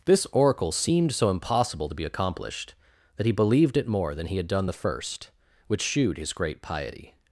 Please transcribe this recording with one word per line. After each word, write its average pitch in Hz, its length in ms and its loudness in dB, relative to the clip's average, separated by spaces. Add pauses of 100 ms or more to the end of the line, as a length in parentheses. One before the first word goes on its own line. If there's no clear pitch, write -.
This 190 260 4
oracle 131 400 4
seemed 165 420 2
so 110 160 2
impossible 92 600 0
to 82 60 -6
be 78 100 -6
accomplished, 82 720 -4 (440)
that 107 80 0
he 113 60 4
believed 117 440 4
it 139 120 0
more 90 280 -2
than 82 120 -6
he 95 100 -2
had 85 100 -4
done 95 200 0
the 90 60 -2
first, - 580 -6 (360)
which - 160 -2
shewed - 360 0
his 78 140 -8
great 80 300 -6
piety. 76 520 -10 (180)